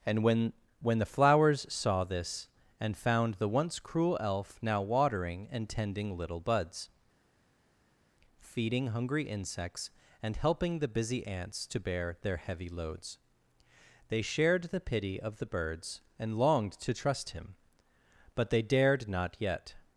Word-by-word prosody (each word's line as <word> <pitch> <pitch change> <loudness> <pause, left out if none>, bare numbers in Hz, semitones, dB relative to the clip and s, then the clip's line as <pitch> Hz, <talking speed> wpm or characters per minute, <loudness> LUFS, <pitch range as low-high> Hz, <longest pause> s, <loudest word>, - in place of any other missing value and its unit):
And 110 +1 +2
when 115 0 +4 0.3
when 115 -1 +3
the 105 - +2
flowers 145 +2 +7
saw 95 -2 +1
this, 90 -1 -4 0.3
and 105 -3 -3
found 115 -2 +2
the 105 +2 0
once 145 +9 +1
cruel 170 +1 +1
Elf 100 -2 -3
now 110 -3 +1
watering 100 -5 +1
and 110 -4 -5
tending 105 -1 -4
little 85 0 -6
buds, 90 -1 -1 1.5
feeding 125 +3 -1
hungry 125 +7 -1
insects, 95 -6 -6 0.3
and 110 -1 -3
helping 170 +2 +1
the 150 - +1
busy 115 +2 -2
ants 95 0 -6
to - - -3
bear 90 -2 -3
their 95 -2 -2
heavy 90 +2 -7
loads, 85 -2 -8 0.9
they 110 - +1
shared 165 - +3
the 175 +1 -4
pity 100 -4 -2
of 110 0 -7
the - - -5
birds, 80 -5 -5 0.2
and 110 -1 -3
longed 125 - +4
to 125 - -3
trust 135 +3 -1
him; 100 - -13 0.8
but - - 0
they 115 -1 +4
dared 135 +1 +5
not 90 -2 -3
yet. - - -3
110 Hz, 145 wpm, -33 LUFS, 95-125 Hz, 1.5 s, flowers